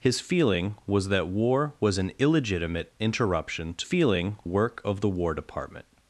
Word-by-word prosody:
His 130 Hz, -1 st, +3 dB
feeling 105 Hz, -, +1 dB
was 100 Hz, -1 st, +1 dB
that 95 Hz, -2 st, +2 dB
war 130 Hz, +10 st, +1 dB
was 100 Hz, -2 st, +2 dB
an 95 Hz, -1 st, -2 dB
illegitimate 95 Hz, -, +1 dB
interruption 90 Hz, -, -1 dB
to -, -, -5 dB
feeling 105 Hz, -, +1 dB
work 100 Hz, +7 st, -1 dB
of 100 Hz, -1 st, -3 dB
the 105 Hz, -, +2 dB
War 85 Hz, -4 st, -1 dB
Department. 75 Hz, -, -10 dB
100 Hz, 160 wpm, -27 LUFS, 90-120 Hz, -, His